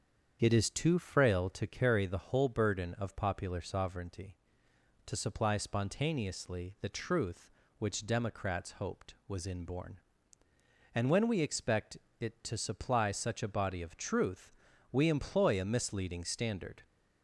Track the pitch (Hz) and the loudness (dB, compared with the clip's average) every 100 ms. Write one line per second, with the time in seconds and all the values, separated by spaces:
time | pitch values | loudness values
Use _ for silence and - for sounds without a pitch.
0 | _ _ _ _ 117 113 - - 160 170 | _ _ _ _ 6 6 4 2 2 2
1 | - - 131 92 92 - 107 - 127 110 | 2 6 6 6 2 -2 -6 0 4 4
2 | 95 95 - 127 139 117 110 92 87 - | 2 -4 -2 0 2 2 2 2 -4 -6
3 | 98 - 101 90 95 90 - 95 92 90 | -8 -2 -2 -2 -4 -4 -4 -2 -2 -4
4 | 87 - 98 - _ _ _ _ _ _ | -10 -12 -16 -18 _ _ _ _ _ _
5 | - - 110 - 110 104 - 101 98 - | -10 -4 -4 0 2 2 -2 -2 -2 -2
6 | 151 151 98 90 - 90 90 - 104 - | -2 0 -2 -4 -8 -8 -8 -8 -8 -8
7 | - 180 95 85 - _ _ _ 107 - | -2 -2 -2 -6 -18 _ _ _ -4 -4
8 | 101 117 117 - 98 90 - - 95 - | -2 0 0 -4 -2 -2 -6 -6 -6 -6
9 | - - - 98 92 90 85 90 90 98 | -18 -20 -8 -6 -4 -6 -6 -8 -10 -16
10 | _ _ _ - _ _ _ _ _ 117 | _ _ _ -20 _ _ _ _ _ 0
11 | 123 180 233 214 147 - - 107 - - | 4 4 4 2 0 -2 0 0 0 -20
12 | _ _ 113 _ - 110 - 107 - 123 | _ _ -8 _ -8 -6 -4 -6 0 2
13 | 104 95 120 - 107 104 95 92 82 - | 2 0 -4 -4 -4 0 -2 -2 -8 -8
14 | - 233 117 87 - - _ _ _ 123 | -2 0 0 -2 -16 -20 _ _ _ 2
15 | 160 147 - 196 190 98 95 120 - 101 | 2 2 0 2 4 2 2 0 -2 -4
16 | 92 87 85 - 117 98 - - - _ | -4 -6 -8 -4 -4 -4 -8 -14 -20 _
17 | _ _ | _ _